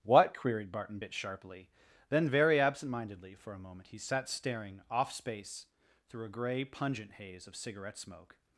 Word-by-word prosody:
"What?" - - +9
queried 110 -6 -2
Barton 105 0 -7
bit - - -10
sharply. 95 -1 -8 0.4
Then 155 +3 +4
very 150 +2 +7
absent 140 0 +3
mindedly 100 -5 -8
for 105 +1 -13
a 95 - -13
moment 95 0 -16
he 110 - -15
sat 130 +5 -2
staring 110 -8 -4
off - - +1
space 105 -5 -8 0.4
through 115 -2 -9
a 110 - -11
gray, 125 +4 -2
pungent 135 -7 -5
haze 95 -3 -14
of 100 - -18
cigarette 105 -3 -9
smoke. - - -14
110 Hz, 175 wpm, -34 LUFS, 95-130 Hz, 0.4 s, What